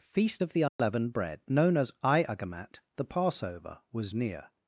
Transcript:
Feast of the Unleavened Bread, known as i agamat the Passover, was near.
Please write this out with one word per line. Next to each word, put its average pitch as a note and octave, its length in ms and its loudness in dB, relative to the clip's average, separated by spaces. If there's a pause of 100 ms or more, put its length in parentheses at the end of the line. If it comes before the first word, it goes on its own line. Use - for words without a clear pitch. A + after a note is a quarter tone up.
Feast - 420 0
of F3 120 -2
the E3 100 2
Unleavened A#2 500 0
Bread, E2+ 360 -4
known D#3+ 280 4
as C3+ 160 2 (100)
i D3 200 4
agamat F#2 560 -8 (180)
the C3+ 80 -4
Passover, F2 800 -4 (100)
was G#2+ 220 -4
near. G#2 340 -4 (200)